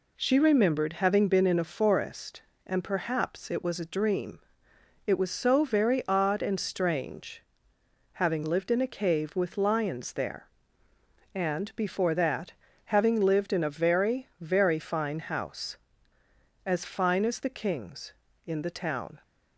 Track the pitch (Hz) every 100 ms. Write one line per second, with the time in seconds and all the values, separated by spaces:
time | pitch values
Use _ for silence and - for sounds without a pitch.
0 | _ _ - 262 311 285 185 151 156 165
1 | 185 202 202 185 185 170 165 - 214 175
2 | 110 - - - _ _ - 185 180 190
3 | - 254 - - - 175 175 175 165 190
4 | 214 180 101 - _ _ _ _ _ _
5 | - 185 185 - 247 269 294 208 226 262
6 | - 190 196 208 - 190 - - 180 151
7 | - - - - _ _ _ _ _ _
8 | _ - 175 156 156 175 - 240 262 -
9 | 202 156 151 185 180 - 196 226 214 123
10 | - - 120 - - _ _ _ _ _
11 | _ _ _ 196 170 151 208 - 208 -
12 | 175 160 165 131 170 - _ _ - 208
13 | 226 226 190 196 196 185 151 147 165 175
14 | 202 254 254 _ 156 185 190 160 - 165
15 | 147 156 - 151 87 - - - _ _
16 | _ _ _ _ _ _ - 180 - -
17 | 180 180 220 240 262 - 208 151 90 -
18 | - _ _ _ - 156 170 - 165 131
19 | 90 151 _ _ _